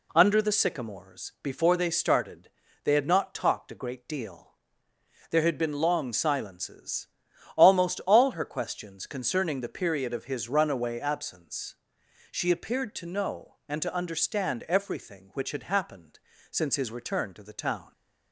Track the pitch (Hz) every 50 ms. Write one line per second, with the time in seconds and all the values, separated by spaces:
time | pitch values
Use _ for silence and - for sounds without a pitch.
0 | _ _ - 160 185 208 196 220 202 214 208 - - 180 - - 117 110 101 90
1 | 92 95 95 - - - _ _ - 143 131 - 165 170 180 170 175 170 165 -
2 | - - 147 123 107 98 87 80 - - _ _ _ _ _ _ _ 147 143 147
3 | 135 147 175 196 - - _ - - 170 123 101 - - 120 101 131 123 131 127
4 | _ - 156 143 117 98 87 82 - _ _ _ _ _ _ _ _ _ _ _
5 | _ _ _ _ - _ - 165 151 170 156 135 165 151 147 143 156 170 175 165
6 | 143 123 110 - - 156 143 135 113 98 90 90 - - 95 87 - - - -
7 | - _ _ _ _ _ _ _ - - - - 165 185 190 185 180 175 - -
8 | - - 202 233 262 269 190 170 143 - - 139 117 - - - - 101 98 98
9 | - - - 135 120 - - 185 190 170 143 135 120 117 _ - 185 170 160 147
10 | 131 120 120 113 - - 135 120 107 113 131 151 156 151 139 123 120 120 120 117
11 | 135 147 147 - - - - 87 85 _ - - - - - _ _ _ _ _
12 | _ _ _ _ - _ - - - 175 170 170 - - 240 269 262 208 _ -
13 | 175 170 180 202 196 151 95 85 - - _ _ _ - 147 156 151 175 - 180
14 | 180 165 165 - - - - 208 190 160 131 117 - - 175 202 - - 180 139
15 | - - 104 95 95 98 _ 135 135 - - 139 - - 190 196 180 - - 92
16 | 82 76 _ - _ _ _ _ - _ - - 160 143 - - 131 107 113 120
17 | - - 196 180 127 98 90 - 101 101 104 - - 139 117 95 90 - _ _
18 | _ _ _ _ _ _